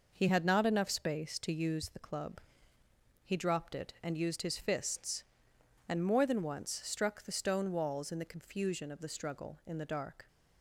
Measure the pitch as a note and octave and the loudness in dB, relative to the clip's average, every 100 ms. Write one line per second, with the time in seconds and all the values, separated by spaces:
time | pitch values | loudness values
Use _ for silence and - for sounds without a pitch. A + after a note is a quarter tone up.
0 | _ - F#3+ F#3 F3 F#3+ A3 G#3 G3 - | _ 2 4 6 6 6 6 4 2 0
1 | E3 D3+ D#3 - - D#3+ E3 D#3+ - - | 0 -2 -4 -4 -2 0 0 0 -4 -10
2 | - D3+ D3+ - - _ - _ _ _ | -8 -6 -6 -10 -20 _ -20 _ _ _
3 | _ _ - F3+ F3+ E3 - C3+ - - | _ _ -4 0 2 2 0 -8 -8 -6
4 | E3+ D#3+ E3+ D#3+ F3 - - F#3 - - | -4 0 0 0 -4 -2 0 0 0 -4
5 | - - - _ _ _ _ _ - E3+ | -4 -6 -8 _ _ _ _ _ -2 0
6 | F3+ A#3 C#4 A#3 D#3 C#3+ - - - - | 4 4 4 2 0 -4 -6 -8 -6 -2
7 | G#3 - - - - F#3+ G3 F3 D3+ C#3+ | -2 -2 -8 -2 0 0 0 0 0 -2
8 | D3 E3 E3 E3 - G3 G3 F3 D3 C#3+ | -4 -6 -6 -10 -8 -2 0 0 -6 -8
9 | D#3 - D3+ C3+ - D3+ - D#3+ D#3 D3+ | -8 -6 -6 -6 -10 -12 -8 -6 -2 -4
10 | C3+ - - _ _ _ | -4 -10 -20 _ _ _